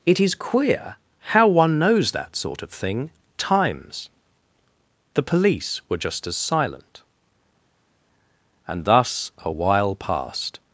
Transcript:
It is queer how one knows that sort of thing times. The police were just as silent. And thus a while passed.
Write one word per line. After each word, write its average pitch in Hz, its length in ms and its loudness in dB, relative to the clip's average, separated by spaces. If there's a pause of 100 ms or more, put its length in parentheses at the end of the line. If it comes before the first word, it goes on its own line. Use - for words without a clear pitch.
It 185 140 4
is 190 160 2
queer - 640 -2 (240)
how 226 260 4
one 160 320 4
knows 190 340 2
that - 220 -8
sort - 280 -6
of - 60 -12
thing 113 420 -6 (260)
times. 139 720 -4 (1040)
The 139 80 0
police 170 680 0
were 92 80 -2
just - 300 -8
as 85 100 -8
silent. 113 640 -4 (1700)
And 82 160 -6
thus - 480 2 (120)
a 82 60 -2
while 98 460 0
passed. - 640 -6 (140)